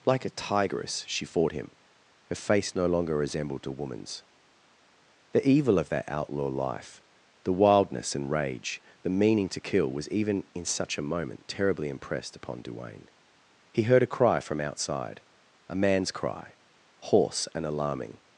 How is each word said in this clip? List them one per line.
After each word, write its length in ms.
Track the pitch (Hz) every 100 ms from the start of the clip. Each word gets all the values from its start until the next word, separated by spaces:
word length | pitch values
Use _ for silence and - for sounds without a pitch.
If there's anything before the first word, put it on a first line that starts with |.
Like 220 | - 131
a 60 | 95
tigress 720 | - - 101 98 - - - -
she 180 | -
fought 280 | 76 87 78
him; 200 | 76 53 _ _ _ _ _ _
her 60 |
face 380 | 87 - 104 -
no 140 | 95 90
longer 300 | 87 82 76
resembled 500 | 71 78 76 67 67
a 40 |
woman's. 520 | 67 69 57 50 - _ _ _ _ _ _ _ _ _ _ _
The 140 | - -
evil 300 | 139 135 92
of 120 | 73
that 160 | 73 -
outlaw 400 | 73 - 71 69
life, 560 | 67 65 53 - - _ _ _ _
the 80 | -
wildness 640 | 90 101 101 95 64 -
and 160 | 71 69
rage, 500 | 76 69 60 - - - _
the 60 | 90
meaning 400 | 95 107 110 92
to 100 | -
kill, 320 | - 101 71
was 180 | 69 -
even 360 | 101 107 98 -
in 80 | 90
such 340 | 85 - 87 -
a 100 | 73
moment 420 | 85 69 53 -
terribly 400 | - 98 82 73
impressed 480 | 67 - 67 - -
upon 240 | - 60
Duane. 480 | 64 58 60 50 - _ _ _ _ _ _
He 100 | -
heard 200 | 110 127
a 120 | 123
cry 240 | - 120 80
from 220 | - 76
outside 600 | 73 - - 71 57 - _ _ _ _ -
a 40 |
man's 360 | 90 98 95 92
cry, 420 | - 65 65 - - _ _ _ _
hoarse 500 | - 107 69 - -
and 120 | 82
alarming. 540 | 78 73 73 67 57 - _